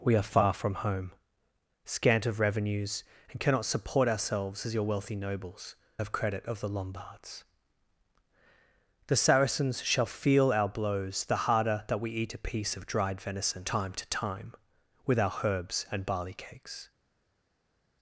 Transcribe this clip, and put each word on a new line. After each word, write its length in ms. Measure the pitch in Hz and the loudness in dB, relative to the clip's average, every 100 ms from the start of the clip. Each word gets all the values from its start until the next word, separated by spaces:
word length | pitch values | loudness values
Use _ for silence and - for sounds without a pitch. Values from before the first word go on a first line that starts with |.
We 120 | 131 | 6
are 180 | 113 - | 4 6
far 180 | 117 101 | 4 4
from 280 | - 107 95 | 2 -2 -2
home, 300 | 107 95 92 - _ _ _ _ _ _ | -2 -2 -6 -14 _ _ _ _ _ _
scant 400 | - - 127 113 | -10 2 4 4
of 140 | 117 104 | 2 2
revenues, 640 | 104 107 104 104 104 - - - - | 2 2 0 0 -2 -6 -10 -20 -16
and 80 | 123 | -2
cannot 260 | 147 131 | 2 2
support 420 | 110 110 - 143 123 | 2 -4 0 4 4
ourselves 580 | 110 - 104 98 101 | 2 0 0 -2 -4
as 80 | 117 | -2
your 140 | 110 104 | 0 0
wealthy 280 | 101 - | 0 -2
nobles, 600 | 104 98 98 92 - - - _ - | -4 -2 -4 -6 -12 -16 -18 _ -8
have 160 | 107 | -4
credit 340 | - 107 98 - | -2 -2 -2 -6
of 140 | 110 | -6
the 80 | 104 | -4
Lombards. 720 | 101 95 95 - - - - _ _ _ _ _ _ _ _ _ _ _ _ _ _ _ _ - | -4 -6 -8 -12 -16 -16 -16 _ _ _ _ _ _ _ _ _ _ _ _ _ _ _ _ -2
The 80 | 139 | 2
Saracens 680 | - 135 139 - 135 120 | 4 4 4 2 0 -2
shall 240 | - - 113 | -2 0 0
feel 460 | - 139 139 131 | 0 4 6 6
our 160 | 107 101 | 4 0
blows 560 | 110 104 101 95 - | 0 -2 -2 -2 -6
the 260 | - 104 - | -2 0 2
harder 340 | 113 110 107 - | 2 2 -2 -2
that 120 | 107 | -2
we 120 | 113 | -2
eat 200 | 113 113 | -2 -4
a 140 | - - | -4 -4
piece 300 | 110 104 - | -2 -4 -6
of 100 | - | -2
dried 340 | 113 98 95 | 0 0 -2
venison 440 | - 98 - 95 | -6 -4 -4 -4
time 300 | 98 113 95 | -2 -2 -2
to 120 | 95 - | -6 -6
time 440 | - 104 95 110 - _ _ _ _ - | -4 -2 -4 -10 -16 _ _ _ _ 0
with 120 | 113 | 2
our 140 | 98 - | 2 0
herbs 440 | 110 95 90 - - | 0 0 -4 -8 -4
and 140 | 101 | -4
barley 300 | 95 92 90 | -2 -4 -4
cakes." 500 | 92 - - - - - _ _ _ _ _ _ _ _ _ _ _ | -10 -14 -16 -14 -16 -16 _ _ _ _ _ _ _ _ _ _ _